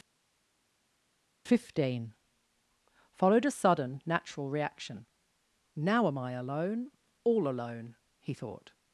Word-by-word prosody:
Fifteen 130 - 0 1.0
Followed 215 +8 +5
a 285 - +3
sudden 145 - +2
natural 155 -4 -2
reaction. 150 +1 -5 0.7
"Now 200 +8 +3
am 145 -6 -1
I 125 -1 -5
alone, 165 - -4 0.3
all 225 -10 +4
alone," 120 -2 -7 0.2
he - - -6
thought. - - -10
150 Hz, 95 wpm, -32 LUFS, 125-200 Hz, 1.0 s, Followed